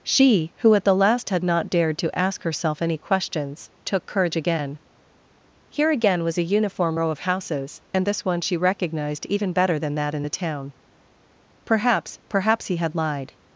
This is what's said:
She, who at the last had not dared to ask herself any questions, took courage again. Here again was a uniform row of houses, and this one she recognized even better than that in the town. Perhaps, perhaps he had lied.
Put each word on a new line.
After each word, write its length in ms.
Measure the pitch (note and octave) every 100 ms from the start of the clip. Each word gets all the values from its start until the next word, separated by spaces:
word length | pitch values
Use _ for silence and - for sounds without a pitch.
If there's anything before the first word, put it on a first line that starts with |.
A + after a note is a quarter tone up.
She, 500 | - - C4+ G3+ D#3+ -
who 160 | A3+
at 80 | G#3
the 120 | G3+
last 340 | F#3+ G3 A#3+ -
had 140 | F#3
not 260 | F3+ E3+ -
dared 280 | F3 D#3+ D#3
to 180 | E3+ -
ask 260 | F#3 F#3
herself 380 | E3+ D#3+ D#3+ D3+
any 160 | E3+ D#3+
questions, 720 | - F#3+ - D#3+ C#3+ C#3+ - _
took 200 | - F#3+
courage 300 | - G3+ F3
again. 440 | D#3+ E3+ E3 C#3 C#3+ _ _ _ _ _ _ _ _ _
Here 220 | - D#4
again 320 | C#4+ G#3+ F3
was 140 | E3 E3
a 60 |
uniform 560 | E3+ G#3 G#3 - E3+ D#3+
row 140 | E3
of 100 | D3+
houses, 640 | F#3+ F#3 - C#3+ C#3 - _
and 140 | F#3+ F#3+
this 180 | G3+
one 160 | F#3+ F3
she 160 | - E3+
recognized 720 | F3+ G3 E3+ D#3 D3 D3 -
even 260 | G3+ G3+
better 260 | F3+ F#3 D#3
than 160 | D3 D3+
that 180 | D3
in 80 | D3
the 80 | D3
town. 440 | - E3+ D3 C3+ - _ _ _ _ _ _ _ _
Perhaps, 540 | - A3 A#3+ F#3 - - _
perhaps 380 | G3 G3 A3 -
he 100 | E3+
had 180 | E3
lied. 380 | E3 D#3+ C#3+ C3 _ _